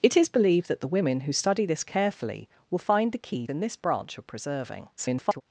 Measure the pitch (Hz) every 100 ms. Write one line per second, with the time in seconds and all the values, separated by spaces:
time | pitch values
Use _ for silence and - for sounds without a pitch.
0 | 240 359 339 254 196 175 - - 135 185
1 | 160 131 139 135 196 196 196 156 - 196
2 | 202 - 110 104 107 _ _ 175 - 208
3 | 226 - - 127 117 143 220 - 175 120
4 | 113 - - 113 147 143 123 101 - -
5 | - 127 - 165 _